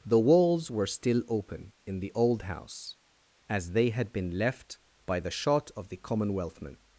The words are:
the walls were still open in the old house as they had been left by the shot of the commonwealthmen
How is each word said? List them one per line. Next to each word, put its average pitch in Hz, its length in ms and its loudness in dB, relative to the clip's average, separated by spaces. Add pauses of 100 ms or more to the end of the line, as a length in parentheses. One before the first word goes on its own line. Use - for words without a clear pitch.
the 113 140 6
walls 170 520 4
were 107 160 0
still 120 420 0
open 95 440 -4 (140)
in 95 140 -6
the 95 160 -8
old 117 280 2
house - 520 -12 (520)
as 90 240 -2
they 117 180 4
had 110 220 -4
been 90 260 -4
left - 400 -4 (280)
by 90 140 0
the 85 100 -6
shot - 460 0
of 101 120 -12
the - 80 -12
commonwealthmen 95 840 -4 (200)